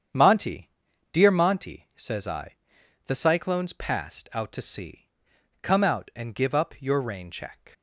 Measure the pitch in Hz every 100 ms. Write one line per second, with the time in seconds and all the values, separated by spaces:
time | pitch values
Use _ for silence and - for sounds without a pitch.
0 | _ 131 160 220 107 82 - _ _ _
1 | _ 165 202 180 175 196 90 71 _ -
2 | - 107 95 78 71 _ _ _ _ _
3 | - 131 160 170 - 180 180 - - 113
4 | 76 - - 113 107 - - - 85 -
5 | _ _ _ _ _ _ - 196 165 110
6 | - - 117 104 131 143 165 - 135 143
7 | 120 95 87 - - - - -